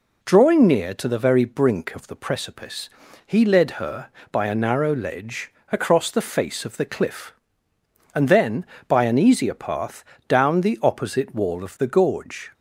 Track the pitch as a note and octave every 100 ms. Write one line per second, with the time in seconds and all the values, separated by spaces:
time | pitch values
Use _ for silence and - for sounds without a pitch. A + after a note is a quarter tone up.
0 | _ _ - F#3 C#4+ E4+ G#3 A#2 F2 G2
1 | C3 A#2 C3 B2+ A#2+ - C#3 G2 - -
2 | - - - C3+ - - - - - _
3 | - - _ G#3 G#3+ F#3+ D#3 - D2+ F#2+
4 | - - - A2 G#2 G#2+ A2+ B2+ D3+ C#3+
5 | F2+ F2 A2 - - _ _ G#3 - -
6 | - A#3 - - F2 - A#2 - D3 -
7 | G3 - - _ _ _ _ _ _ _
8 | _ D#3 C3+ G3+ C#3 A#2 - - _ B2+
9 | A#2+ A#2+ A3+ B3+ A2 - - D2 A2 -
10 | _ _ _ C3 C#3 F3 F#3+ A3+ C3+ -
11 | A2+ - C3+ A2 F#2+ F2 F#2+ - B2+ F#3
12 | F3 F#2+ - - - _